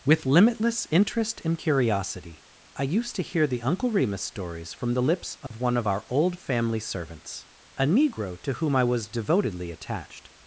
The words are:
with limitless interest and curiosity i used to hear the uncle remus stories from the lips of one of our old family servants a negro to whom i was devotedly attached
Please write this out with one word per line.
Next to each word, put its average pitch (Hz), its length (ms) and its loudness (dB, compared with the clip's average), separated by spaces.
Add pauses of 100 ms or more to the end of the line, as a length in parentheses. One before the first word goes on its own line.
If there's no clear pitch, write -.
with 156 220 4
limitless 214 640 4
interest 208 560 0
and 165 140 0
curiosity 101 880 0 (320)
i 139 80 0
used 185 320 -2
to 180 60 -2
hear 156 260 2
the 123 140 -2
uncle 190 280 0
remus 120 320 0
stories 85 500 -8
from 120 200 -2
the 123 100 2
lips 151 400 -2
of 110 160 -12
one 123 180 0
of 107 120 0
our 101 200 0
old 170 300 0
family 117 400 -2
servants 82 720 -8 (280)
a 135 80 0
negro 147 600 0
to 135 100 -2
whom 147 220 0
i 127 80 4
was 120 240 0
devotedly 107 640 0
attached - 580 -10 (160)